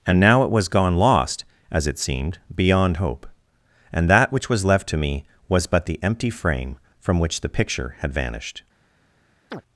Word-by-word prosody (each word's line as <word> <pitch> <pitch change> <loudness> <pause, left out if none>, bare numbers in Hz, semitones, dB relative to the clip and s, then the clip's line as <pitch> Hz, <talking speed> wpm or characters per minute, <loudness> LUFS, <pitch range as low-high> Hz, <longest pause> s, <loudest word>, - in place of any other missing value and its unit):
And 90 0 +4
now 115 +7 +7
it - - -2
was 110 -5 +2
gone 90 -2 +2
lost, 90 - +3 0.3
as - - -1
it - - -4
seemed, 70 +6 -4
beyond 95 -2 +2
hope; 95 +2 -5 0.6
and 85 +1 0
that 100 +6 +7
which 135 -1 -3
was 110 -6 0
left 95 0 +3
to 80 - -2
me 70 -2 -4 0.2
was 90 -1 +1
but 90 -3 0
the 80 - -5
empty 115 +5 -1
frame 70 - -4 0.2
from 90 -2 0
which 85 0 -1
the - - -5
picture - - -4
had 70 - -5
vanished. 65 -4 -7
90 Hz, 180 wpm, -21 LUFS, 80-95 Hz, 0.6 s, now